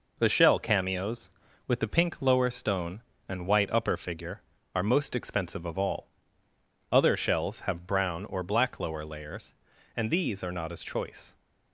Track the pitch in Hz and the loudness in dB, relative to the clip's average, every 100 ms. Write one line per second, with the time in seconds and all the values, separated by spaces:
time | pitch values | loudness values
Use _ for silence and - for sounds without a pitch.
0 | _ _ 110 - 165 98 - 101 92 92 | _ _ 0 6 6 6 2 0 2 -2
1 | 101 117 - _ _ _ - 123 110 - | -2 -4 -10 _ _ _ -2 0 2 2
2 | 175 - 131 127 127 - - 95 85 101 | 0 0 2 4 2 -2 -2 0 -2 -6
3 | _ _ - 92 90 104 101 87 - 87 | _ _ -8 -6 2 2 4 0 2 -2
4 | - 80 82 - _ _ _ - 101 135 | -4 -6 -8 -10 _ _ _ -2 2 2
5 | 143 127 - - 90 90 85 85 98 85 | 2 -6 -2 -2 -2 -6 -4 -2 -2 -4
6 | _ _ _ _ _ _ _ _ _ 127 | _ _ _ _ _ _ _ _ _ 4
7 | 151 101 - 85 87 - - 85 87 98 | 4 2 0 0 0 -4 -4 -4 0 2
8 | 95 85 98 95 90 107 127 - 85 78 | 2 -2 -4 -4 0 0 0 -2 -4 -4
9 | 78 78 76 87 - _ _ _ _ - | -6 -8 -8 -10 -12 _ _ _ _ -4
10 | 110 175 160 98 90 90 80 85 - 120 | 0 0 0 -2 -4 -4 -4 -6 -4 -4
11 | - - - - _ _ _ | -4 -10 -18 -20 _ _ _